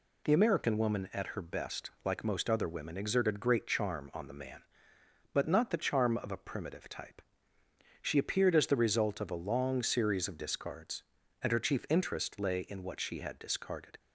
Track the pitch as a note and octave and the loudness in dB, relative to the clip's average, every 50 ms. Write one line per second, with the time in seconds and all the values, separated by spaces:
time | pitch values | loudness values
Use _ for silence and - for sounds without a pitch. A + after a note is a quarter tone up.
0 | _ _ _ _ _ - D3+ E3 G3+ A#3 G#3 D3 - A#2 G#2+ G#2+ A2 G#2+ G#2+ G2+ | _ _ _ _ _ 4 6 6 6 4 4 2 2 2 2 2 2 2 0 0
1 | F#2+ F#2+ - G2+ G2 - - - E2+ E2 F#2 F2 C#2+ - - - - - _ _ | -2 -4 -4 -6 -6 -4 -6 -8 -6 -4 -4 -4 -4 -4 -6 -8 -10 -12 _ _
2 | _ F#2+ F#2 - - A2 G2 - - - A2+ G#2+ G2+ E2+ E2 E2 D2 D#2+ E2+ F#2 | _ -2 -2 0 0 -2 -2 -2 0 0 0 0 0 -2 -4 -6 -6 -6 -6 -4
3 | G#2 G#2+ G#2+ B2 A#2 A2 G#2 G2+ G2+ A#2+ B2 A2 - - - - G#2+ F#2+ F2 D2 | -4 0 0 2 2 2 0 0 2 2 2 2 2 -2 -2 0 0 0 -2 -4
4 | C#2 C#2+ - E2 D2 C#2 C#2+ C#2+ C#2 C2+ C#2 C#2 - _ _ _ _ - - _ | -6 -8 -10 -10 -10 -8 -10 -10 -10 -12 -12 -16 -20 _ _ _ _ -20 -20 _
5 | _ _ _ _ _ _ _ C#3+ C3+ D3 E3+ G#3 B3 - - D#3+ - - - C#3 | _ _ _ _ _ _ _ 0 2 4 4 2 2 2 -2 -4 -2 0 2 4
6 | B2 A#2+ A2+ G#2+ - G2 G2 - _ - - G#2 E2+ D2 D2 D2 - - - - | 4 4 2 0 -2 -6 -8 -8 _ -8 -8 -6 -6 -6 -10 -12 -14 -12 -12 -12
7 | C#2 - - - _ _ _ _ _ _ _ _ _ _ _ _ _ - - _ | -12 -14 -18 -20 _ _ _ _ _ _ _ _ _ _ _ _ _ -20 -20 _
8 | - - - D3 C3+ - - F#3+ F#3+ F#3 E3 D#3 C#3+ - C#3 A#2 A#2 A2 G2 A#2 | -6 2 2 2 2 4 2 4 4 6 6 6 6 6 4 4 4 4 4 2
9 | G#2+ G#2+ G2+ - G#2+ E2 F2+ E2+ E2+ G2 A2+ B2+ B2+ C3 C3 B2+ A#2+ - - B2 | 2 2 0 -4 -4 -4 -4 -4 -2 -2 0 0 0 0 0 0 0 0 0 2
10 | A2 G#2+ G2+ F#2+ F2 - F2 D#2 D#2 D2 - - - E2+ D2+ D#2+ E2 - - - | 2 2 2 0 -2 -4 -6 -6 -6 -6 -6 -6 -6 -8 -8 -8 -10 -10 -10 -10
11 | _ _ _ _ _ _ _ _ - A#2 A#2 A#2 - - C#3+ A#2+ - - D3+ F#3 | _ _ _ _ _ _ _ _ -2 0 0 0 2 0 0 0 2 2 2 2
12 | F3+ - F2 D#2+ - - - - G2+ F#2+ F#2 F#2 F2+ - G2+ F#2+ F#2 F#2 D#2+ - | 2 0 -4 -4 -4 -6 -6 -2 -2 0 0 -2 -4 -6 -8 -8 -6 -8 -6 -6
13 | - - - D2 D#2+ E2 - _ - - - - - - E2+ D2+ - - - - | -6 -6 -6 -6 -6 -6 -8 _ -6 -6 -6 -6 -4 -8 -8 -8 -8 -14 -20 -20
14 | _ _ | _ _